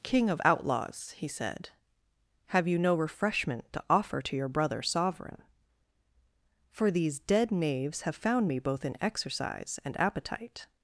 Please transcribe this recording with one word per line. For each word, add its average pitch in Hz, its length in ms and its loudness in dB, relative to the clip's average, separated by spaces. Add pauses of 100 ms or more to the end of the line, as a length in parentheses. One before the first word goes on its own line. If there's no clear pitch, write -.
"King 240 280 4
of 156 120 -2
Outlaws," - 680 0
he - 160 -8
said, - 420 -8 (760)
"have 180 200 2
you 175 120 2
no 175 180 4
refreshment 156 760 -2
to 147 160 -8
offer 165 320 2
to - 140 -6
your 135 120 -2
brother 143 340 0
sovereign? - 600 -2 (1300)
for 214 200 2
these 160 300 0
dead 220 320 4
knaves 147 500 0
have 160 140 -2
found 226 320 2
me 131 100 2
both 135 280 -2
in 135 160 -4
exercise - 800 -4
and - 160 -6
appetite." - 680 -2 (180)